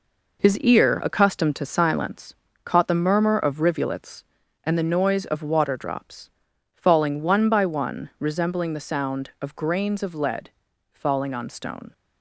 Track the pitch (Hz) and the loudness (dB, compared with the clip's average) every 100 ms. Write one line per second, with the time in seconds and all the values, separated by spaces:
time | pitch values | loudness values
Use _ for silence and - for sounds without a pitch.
0 | _ _ _ _ 202 196 233 240 131 - | _ _ _ _ 2 4 4 6 6 2
1 | - - 202 - 156 139 139 - 170 156 | -2 4 2 4 0 0 -4 0 2 0
2 | - - - - _ _ - 175 175 170 | -4 -8 -18 -20 _ _ 0 2 2 0
3 | 175 208 214 208 143 147 165 156 131 92 | 2 2 2 2 0 0 0 0 -4 -6
4 | - - _ _ _ _ - 165 160 175 | -12 -20 _ _ _ _ -2 0 0 2
5 | 196 196 190 156 151 160 151 131 85 - | 2 0 -2 -6 -2 0 0 -4 -6 -10
6 | _ - - _ _ _ _ _ 185 160 | _ -20 -20 _ _ _ _ _ 4 4
7 | 151 143 160 202 220 214 190 151 131 - | 4 -2 0 2 4 2 0 -2 -4 -6
8 | 151 _ 151 151 170 175 170 151 - 151 | -12 _ -4 -2 -2 -2 -4 -4 -4 -4
9 | 135 135 135 _ 143 - 156 180 202 202 | -2 -4 -8 _ -10 -4 -2 -2 -2 -4
10 | 190 160 143 113 - _ _ _ _ _ | -6 -2 -2 -4 -10 _ _ _ _ _
11 | 147 139 139 123 120 - - - - _ | -2 -2 -2 -6 -8 -10 -10 -10 -14 _
12 | _ _ | _ _